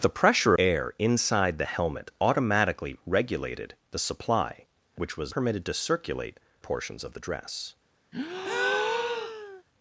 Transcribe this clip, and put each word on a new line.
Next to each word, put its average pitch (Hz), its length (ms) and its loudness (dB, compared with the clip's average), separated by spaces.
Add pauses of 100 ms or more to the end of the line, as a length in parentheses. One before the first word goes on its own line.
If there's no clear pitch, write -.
The - 80 4
pressure 180 500 6
air 80 400 2
inside 104 580 2
the 78 80 0
helmet - 460 -2 (100)
automatically 101 840 2
regulated 85 680 0 (160)
the - 100 -6
supply, - 640 -2 (300)
which - 220 -6
was 76 160 -6
permitted 113 360 -2
to 85 80 -2
circulate 64 680 -4 (180)
portions - 460 -6
of - 80 -12
the - 80 -12
dress. - 540 -8 (2000)